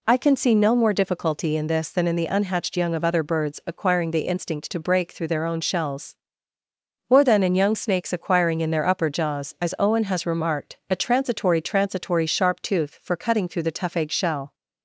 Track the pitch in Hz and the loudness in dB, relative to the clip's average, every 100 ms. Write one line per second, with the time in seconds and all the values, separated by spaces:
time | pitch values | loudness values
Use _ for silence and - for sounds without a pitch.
0 | - 254 294 269 254 214 208 240 226 196 | 2 2 4 2 4 4 4 4 2 2
1 | 190 175 165 151 160 151 151 160 160 - | 0 0 -2 -2 -2 -2 0 -2 -2 -2
2 | 175 170 170 202 190 180 - 175 175 165 | 0 0 0 -2 0 -2 -2 -2 -2 0
3 | 170 170 151 165 151 - - - 190 180 | 0 0 0 -2 -2 -4 -12 -4 0 0
4 | 165 160 - 180 - 151 - 165 160 185 | 0 -2 -2 -4 -4 -8 -6 -6 0 0
5 | 175 - 160 160 165 165 - 180 151 139 | -2 -6 -4 -2 -2 -4 -2 -2 -2 -6
6 | - _ _ _ _ _ _ _ _ _ | -12 _ _ _ _ _ _ _ _ _
7 | _ 269 269 208 185 180 196 220 - 185 | _ 4 6 4 4 4 2 0 0 -2
8 | - 175 - 180 170 165 160 160 165 185 | -2 -8 0 2 2 0 0 0 0 0
9 | 156 147 156 143 143 - 170 - 202 226 | 0 0 -2 -4 -8 -6 -6 0 0 2
10 | 196 185 175 165 165 147 - - _ 190 | 0 -2 -2 -2 -2 -4 -6 -20 _ -4
11 | - 254 269 226 185 165 - 196 196 180 | 0 0 0 -2 2 0 0 0 0 -4
12 | - 170 160 - 180 175 - 190 147 - | -2 0 0 0 0 0 -2 -2 -2 -8
13 | - 175 - 226 180 175 160 - 180 175 | -6 -4 0 0 0 -2 -4 -4 -4 -2
14 | 156 - 180 147 139 _ _ _ | -4 -2 -2 -4 -8 _ _ _